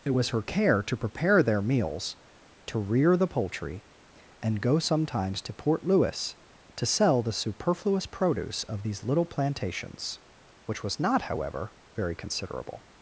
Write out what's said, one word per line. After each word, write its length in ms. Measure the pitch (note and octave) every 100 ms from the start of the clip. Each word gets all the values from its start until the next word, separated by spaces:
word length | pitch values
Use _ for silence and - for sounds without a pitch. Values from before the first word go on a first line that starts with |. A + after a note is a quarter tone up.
It 80 | C#3+
was 200 | B2+ A#2+
her 120 | A#2
care 400 | - G3 G#3 G2+
to 140 | - B2
prepare 460 | G#2+ - E3+ G3+
their 200 | A#2 G#2
meals, 540 | G#2 C3 E2 D2+ - - - - - - -
to 100 | A#2
rear 380 | G2+ A#2+ D#3 F3+
the 120 | F#3
poultry, 560 | C3+ F#2 - D2 F2+ - - - - - -
and 180 | A2+ G#2+
go 180 | A#2+ D#3
sometimes 640 | - D#3 D#3 A#2 F#2+ G2
to 120 | -
Port 300 | - D3 D#3+
Louis, 520 | E3 F#3+ G2+ - - - - - - -
to 100 | A#2+
sell 360 | - G3+ B2+
the 100 | A2+
superfluous 720 | - A2+ - - F3 G#3 G3 -
produce 580 | - F#3 G#2+ D2 -
of 200 | - G#2+
these 220 | G#2+ G2+
little 220 | A2 D3 E3+
plantations, 920 | - C#3 C#3 - - - - - - - - - - -
which 180 | G#2+
was 160 | G2+ -
not 220 | F3 C4
however, 500 | - D#2+ C#2+ C2+ G2 - -
very 200 | - F2+
considerable. 680 | E2+ E2+ - - B1 - - - -